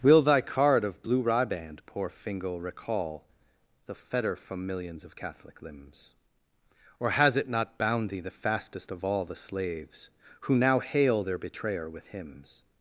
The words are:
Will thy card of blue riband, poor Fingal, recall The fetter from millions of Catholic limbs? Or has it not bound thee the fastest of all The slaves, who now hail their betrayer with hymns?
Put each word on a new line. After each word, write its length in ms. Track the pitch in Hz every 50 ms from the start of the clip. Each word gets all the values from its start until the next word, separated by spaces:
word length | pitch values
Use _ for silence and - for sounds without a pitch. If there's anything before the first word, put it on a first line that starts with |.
| 127
Will 200 | 135 156 160 139
thy 180 | 147 143 135
card 420 | - - - 131 143 147 139 120 104
of 200 | 101 90 - -
blue 180 | 110 123 131
riband, 640 | 117 117 113 120 127 113 98 85 82 80 76 76 _
poor 240 | - - 101 98 87
Fingal, 500 | - - - 110 98 95 92 92 90 87
recall 640 | 87 90 - - - - 113 101 87 78 78 78 _ _ _ _ _ _ _ _ _ _ _ _ _
The 80 | - 98
fetter 420 | - - - - 127 110 104 90
from 300 | - - - 98 90 92
millions 380 | 98 95 92 90 87 82 80 -
of 160 | - -
Catholic 440 | - - 85 73 - - - - -
limbs? 540 | - 80 73 71 69 71 - - - - _ _ _ _ _ _ _ _ _ _ _ _ _ _ - - _ _
Or 120 | 123 113
has 240 | - 139 147 143 117
it 140 | 135 - 131
not 300 | 120 113 113 - _ _
bound 320 | 110 107 117 117 110 101
thee 80 | 98 92
the 100 | 85 92
fastest 640 | - - - 110 110 107 - - - - - -
of 120 | 95 87 95
all 220 | 95 101 98 90
The 100 | 85 82
slaves, 760 | - - - 95 95 95 90 85 80 76 - - - - - _ _ _ - - _
who 140 | - - 139
now 240 | 123 123 131 131 127
hail 420 | - - - 143 143 131 113 107 95
their 160 | 95 92 87
betrayer 500 | - - - - - 110 98 87 80 80
with 200 | 80 82 - -
hymns? 520 | - 98 85 76 71 73 67 - - - _ _ _ _